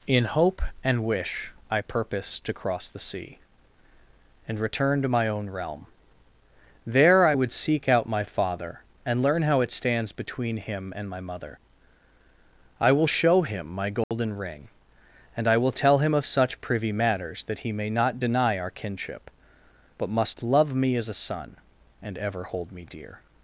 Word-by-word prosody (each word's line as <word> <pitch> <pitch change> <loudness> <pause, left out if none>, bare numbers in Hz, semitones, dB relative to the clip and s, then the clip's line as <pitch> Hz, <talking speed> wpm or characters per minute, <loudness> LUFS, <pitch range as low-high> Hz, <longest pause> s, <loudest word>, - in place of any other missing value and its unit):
In 125 -3 +4
hope 170 +9 +2 0.2
and 125 -3 +1
wish 110 0 -3 0.2
I - - 0
purpose - - -3
to - - -4
cross - - -4
the - - -14
sea, - - -3 1.1
and 110 -1 -5
return 135 +6 0
to - - +1
my 120 -3 +2
own 105 -2 -4
realm. 95 -1 -8 1.0
There 160 +10 +7
I 155 -4 +5
would 130 -4 0
seek 150 -1 +4
out 120 -3 +4
my 105 -2 -1
father, 90 -4 -4 0.3
and 120 +1 0
learn 150 +5 +2
how 150 -3 +3
it 125 - 0
stands 115 -4 0
between 115 -3 -5
him 95 -2 -8
and 105 -1 -8
my 90 -1 -9
mother. 90 -5 -11 1.2
I - - +6
will 155 +2 +4
show 170 +4 +5
him 105 - -6
my 95 +4 -4
golden 115 0 -3
ring, 85 -8 -10 0.7
and 115 0 -3
I 115 0 +6
will 130 +3 +2
tell 140 +2 +5
him 155 +2 +2
of 145 -1 +2
such 130 -2 +2
privy 115 -3 -2
matters 110 -3 -1
that 110 - -6
he 115 - -5
may 105 0 -4
not 115 +3 0
deny 120 -4 +1
our 90 0 -6
kinship, 100 -3 -9 0.7
but - - -4
must 110 +2 0
love 140 +3 +3
me 130 -1 +1
as 115 -2 -1
a 110 - -5
son, - - +1 0.5
and 100 -3 -9
ever 100 -3 -5
hold 90 -1 -8
me 90 -1 -14
dear." - - -16
115 Hz, 175 wpm, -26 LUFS, 100-130 Hz, 1.2 s, There